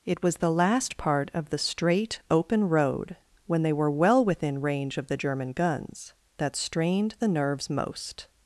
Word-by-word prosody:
It 180 -1 -3
was 175 -2 +2
the 170 -2 +1
last 210 +10 +2
part 145 -2 0
of 165 -3 -5
the 150 - -2
straight, 175 +8 0
open 195 +6 +3
road, 160 +4 0 0.3
when 165 -1 0
they 160 -1 +2
were 150 0 +1
well 220 - +5
within 155 -7 -1
range 140 -1 -3
of 145 -3 -6
the 140 - -2
German 135 -2 -3
guns, 170 +2 -3 0.2
that - - -3
strained 185 +6 0
the 230 -3 +1
nerves 140 -5 -1
most. - - -6
160 Hz, 175 wpm, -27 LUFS, 145-180 Hz, 0.3 s, well